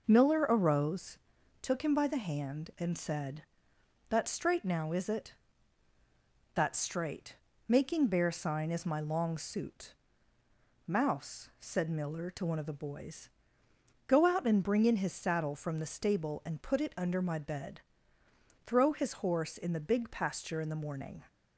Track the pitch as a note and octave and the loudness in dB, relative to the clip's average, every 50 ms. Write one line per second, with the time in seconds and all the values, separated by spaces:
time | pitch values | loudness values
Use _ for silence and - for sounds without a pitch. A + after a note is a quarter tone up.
0 | _ - G#3+ A#3 C4 C#4+ D#4 D#4 D#4 - A#3 A3+ F3+ D#3 D3 C#3+ D3 D3+ F3+ F3+ | _ 8 8 8 8 8 6 4 4 4 4 4 6 4 4 4 2 0 -2 -4
1 | - - - _ _ _ _ _ _ _ _ _ - - C4 C4 - D4+ D4 D4 | -8 -12 -20 _ _ _ _ _ _ _ _ _ -2 -2 0 0 2 2 2 2
2 | D4 C#4 D4+ C4 G#3+ F3 D3 D3 C#3+ C3+ C#3 D3+ D#3+ - _ - E3+ F3 E3+ - | 2 0 0 -2 -2 -2 -4 -4 -4 -4 -6 -8 -8 -10 _ -4 -4 -2 -2 -4
3 | - - D3+ D3 C#3+ C3+ C#3 D3+ - _ _ _ _ _ _ _ _ _ _ _ | -4 -4 -4 -4 -4 -6 -8 -12 -16 _ _ _ _ _ _ _ _ _ _ _
4 | _ _ A3 A3+ A3+ - - - - E4+ F4+ E4+ - F#3 F3 E3 D#3 D#3 E3 F3+ | _ _ 0 0 0 0 -8 -2 0 0 0 0 0 -2 -2 -2 -2 -2 -2 -2
5 | F#3 - G#3+ - - - - _ _ _ _ _ _ _ _ _ _ _ _ _ | -2 -2 -4 -4 -4 -10 -20 _ _ _ _ _ _ _ _ _ _ _ _ _
6 | _ _ _ _ _ _ _ _ _ _ _ - D#3 C#3+ - - - - - F3+ | _ _ _ _ _ _ _ _ _ _ _ 0 0 0 0 -6 -6 -4 -4 -4
7 | E3 D3+ - - _ - - _ _ _ _ _ _ - A#3 C4+ C4+ - E4+ D#4+ | -4 -4 -6 -10 _ -18 -20 _ _ _ _ _ _ 2 2 2 4 2 2 2
8 | D4 G#3 F#3 F3 F3 E3+ E3 - - E3 D3+ D#3 D#3 D#3+ E3+ E3 - F3 D#3 D3+ | 2 4 4 4 2 2 0 -2 -4 -2 -2 -2 -2 -2 -4 -2 -2 -2 -2 -2
9 | D3+ D3+ D#3 E3 E3+ E3 D#3+ D#3 - - - G3 D3 - _ _ - - - _ | -2 -2 -2 -2 0 -2 -4 -6 -8 -6 -6 -6 -6 -6 _ _ -20 -20 -20 _
10 | _ _ _ _ _ _ _ _ _ _ _ _ _ _ _ _ _ - E3+ G#3+ | _ _ _ _ _ _ _ _ _ _ _ _ _ _ _ _ _ -2 0 2
11 | C#4 C4+ D3+ C#3 - - - - - - _ _ - - - G3 D#3+ D#3+ E3 D#3 | 2 2 0 -2 -6 -14 -16 -16 -18 -20 _ _ -18 -4 -2 -2 -2 0 -2 -2
12 | D3 C#3+ D#3 E3 E3+ F3+ - - F#3 E3 D#3+ D#3 D3 D#3 D3 C#3+ D#3 C#3+ C#3+ C#3+ | -4 -4 -6 -6 -8 -8 -6 -4 -4 -2 -2 -2 -4 -6 -8 -8 -8 -10 -8 -10
13 | C#3+ D#3+ D#3 - - - _ _ _ _ _ _ _ _ _ _ _ _ _ _ | -12 -12 -14 -16 -18 -20 _ _ _ _ _ _ _ _ _ _ _ _ _ _
14 | _ - C4 D4 E4 F4+ F4+ F#4+ - A#3 G#3+ G3+ E3+ G3 G3+ G#3+ A3 A#3 A#3 G3 | _ 4 6 8 8 6 4 4 2 4 2 4 4 2 2 4 4 4 4 4
15 | G3 F3 - - - F#3+ E3+ E3+ D#3+ C#3+ C#3+ - - F3+ D#3+ D#3 D#3+ D3+ - - | 0 -2 -4 -2 -2 0 0 2 0 -2 -4 -4 -6 -4 -4 -4 -4 -6 -8 -2
16 | - G#3+ G#3 F#3 D#3+ D3+ D3+ D3 _ E3+ D#3+ - - - C4+ C4+ D4+ D4+ - - | 0 0 0 0 -2 -4 -6 -6 _ -8 -8 -8 -2 -2 0 0 0 -4 -4 -4
17 | F3+ F3+ F3 F#3 F#3 F3+ E3 D#3 D3 - D3+ C#3+ - - - - _ _ _ _ | -2 -2 0 0 -2 -2 -2 -4 -4 -6 -6 -6 -6 -10 -14 -16 _ _ _ _
18 | _ _ _ _ _ _ _ _ _ _ _ _ _ - A#3 B3 C4 D4+ D4 - | _ _ _ _ _ _ _ _ _ _ _ _ _ 2 4 4 6 4 4 0
19 | C#4+ - - - - F#3 E3+ E3 D#3 - - - - F3 E3+ D#3+ D3+ - A3+ B3+ | -4 -4 -4 -4 -2 0 0 0 -2 -4 -8 -6 -4 -2 -2 -2 0 0 0 0
20 | A#3 - - - F3+ D3+ - - - - E3 D#3+ D#3+ D#3 D#3 D#3 D3+ D3 C#3+ C3+ | 0 -6 -4 -2 -2 -2 -2 -6 -8 -6 -4 -4 -2 -4 -4 -4 -4 -6 -6 -8
21 | C3+ - - D3+ - - _ _ _ _ _ | -8 -10 -12 -14 -18 -20 _ _ _ _ _